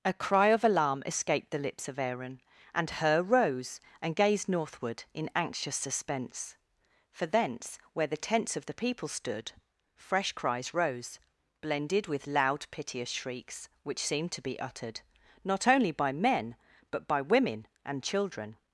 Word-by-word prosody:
A 190 0 +2
cry 195 +2 +5
of 225 +1 +6
alarm 150 - +4
escaped 160 -3 0
the 155 - -2
lips 140 - -5
of 140 -2 -9
Aaron, 130 0 -4 0.3
and 170 -2 +1
Hur 155 +1 +3
rose 180 - +2 0.2
and 165 -1 -3
gazed 205 0 +4
northward 155 -10 -3
in 155 +1 -5
anxious 155 -4 -1
suspense 135 -1 -4 0.5
for - - -4
thence, - - 0
where 155 - +1
the 155 - -3
tents 215 +4 0
of 155 - -5
the 150 - -8
people 240 +8 -3
stood, - - -5 0.4
fresh 190 0 0
cries 125 +1 -2
rose, 145 -8 -1 0.4
blended 155 +7 0
with 145 -3 -4
loud, 145 0 +2
piteous 125 -5 -6
shrieks 125 -2 -6
which - - -3
seemed 155 +4 -1
to - - -4
be 130 -1 -6
uttered, 120 -3 -8 0.4
not 195 +3 0
only 255 -6 +7
by 140 -2 0
men, 140 - +1 0.3
but - - -5
by 150 -2 +2
women 140 - +3 0.2
and 140 -1 -5
children. 125 - -2
150 Hz, 155 wpm, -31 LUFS, 130-190 Hz, 0.5 s, only